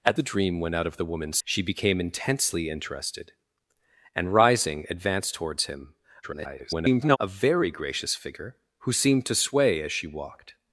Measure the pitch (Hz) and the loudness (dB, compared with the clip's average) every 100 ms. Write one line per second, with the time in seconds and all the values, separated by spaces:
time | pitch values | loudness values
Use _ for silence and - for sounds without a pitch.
0 | - 107 131 101 95 87 82 85 82 - | 4 2 0 2 2 2 0 0 -2 -2
1 | 85 82 78 76 - - 90 92 104 92 | -4 -4 -2 -4 -2 -2 -2 0 0 2
2 | 87 - - 135 - 90 80 78 - 69 | -2 -4 -2 0 0 -2 -4 -6 -8 -8
3 | - - - _ _ _ _ _ _ _ | -10 -10 -18 _ _ _ _ _ _ _
4 | _ - 90 104 117 120 82 73 73 85 | _ -4 4 6 6 6 0 -4 -6 -4
5 | 98 95 - - 80 73 - 71 69 _ | -2 -2 -4 -6 -6 -4 -6 -8 -14 _
6 | _ - - 76 71 67 71 80 104 127 | _ -18 -14 -10 -10 -12 -6 0 2 2
7 | 147 139 98 98 123 175 92 76 71 - | 4 2 2 0 2 2 0 -2 -6 -6
8 | - - - - 95 - _ _ - 120 | -6 -6 -8 -12 -16 -16 _ _ -2 2
9 | 139 135 - 117 - 139 135 80 76 - | 4 4 2 0 2 4 4 2 -2 -6
10 | 82 76 71 - - _ _ | -6 -8 -10 -14 -20 _ _